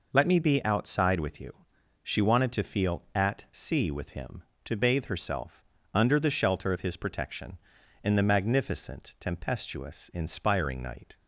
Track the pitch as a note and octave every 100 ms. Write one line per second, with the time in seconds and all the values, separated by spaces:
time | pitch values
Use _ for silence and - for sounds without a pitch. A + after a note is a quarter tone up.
0 | _ C3 D3 F3+ D#3 C#3 G#2+ G#2 - -
1 | F#2 F#2 D2 - C2+ - _ _ _ _
2 | - - G#2 A#2+ B2+ - - G#2 F#2 F2
3 | - G2+ G2 - - - - D#3+ F#2 C#2+
4 | D2 D2+ A#1+ - - _ - G#2+ B2 C3+
5 | - - - C#2 - - _ _ _ G2+
6 | A#2+ D3 D3+ - G#2 F#2 G2 F2+ F#2 -
7 | G2+ - C2+ - B1+ - _ _ _ _
8 | - G#2 G2+ G2+ G2 C3+ - D2 - -
9 | - - - F2 - B2 - C#2 C#2 -
10 | - F2 D#2 - G#2+ G2+ D2 B1+ B1 A1+
11 | - -